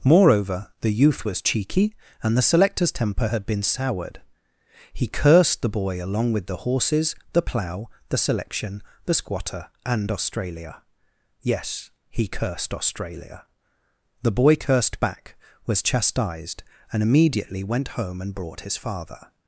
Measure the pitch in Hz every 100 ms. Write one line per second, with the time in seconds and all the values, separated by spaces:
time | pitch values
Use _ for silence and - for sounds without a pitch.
0 | 127 175 185 107 98 92 - _ 113 107
1 | 147 139 110 92 - 110 98 - 214 -
2 | _ _ 113 117 - 170 196 - - -
3 | 107 98 110 113 98 104 101 - 135 95
4 | 85 - - _ _ _ _ - - -
5 | 120 - 143 170 170 - 117 107 98 90
6 | 92 104 120 107 90 92 123 127 - 156
7 | 160 - - 170 - 117 92 92 113 -
8 | _ 127 - 110 - - 101 101 - _
9 | - 165 - 92 - 90 - _ - 117
10 | 101 101 - - 92 82 82 - _ _
11 | _ _ _ _ 123 104 - - - _
12 | _ - 107 - 104 87 - 90 - -
13 | 87 85 - - _ _ _ _ _ _
14 | _ _ 117 104 139 156 - 127 - -
15 | 104 - - - _ _ - 101 - 117
16 | - - 101 82 80 - - _ _ 107
17 | 107 139 160 117 - 95 98 123 135 -
18 | 95 92 98 98 85 - 98 - 120 95
19 | 80 - - _